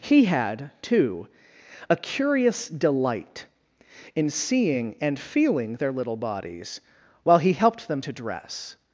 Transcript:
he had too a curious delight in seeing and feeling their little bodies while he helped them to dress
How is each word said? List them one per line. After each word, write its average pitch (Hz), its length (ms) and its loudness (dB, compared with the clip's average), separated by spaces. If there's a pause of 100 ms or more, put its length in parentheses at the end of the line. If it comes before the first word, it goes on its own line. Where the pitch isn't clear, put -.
he 285 240 6
had 127 460 -2 (100)
too 113 460 2 (600)
a 170 60 6
curious 262 720 -2
delight 135 800 -2 (720)
in 151 160 0
seeing 143 680 -2
and 143 200 -2
feeling 151 560 0
their 135 160 -2
little 120 260 -4
bodies 92 640 -8 (420)
while 170 140 8
he 180 160 4
helped 226 340 0
them 143 140 -4
to 131 140 -10
dress - 640 -12 (160)